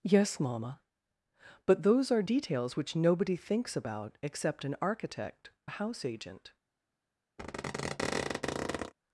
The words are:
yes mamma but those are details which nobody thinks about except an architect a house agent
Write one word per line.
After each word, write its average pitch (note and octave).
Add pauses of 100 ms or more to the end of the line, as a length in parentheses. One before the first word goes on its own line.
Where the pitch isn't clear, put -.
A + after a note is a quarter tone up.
yes G3+
mamma A#2+ (840)
but F#3+
those B3
are A3+
details E3+
which D3
nobody F3
thinks -
about G#2+
except -
an C#3
architect - (140)
a -
house A3
agent G#2 (2500)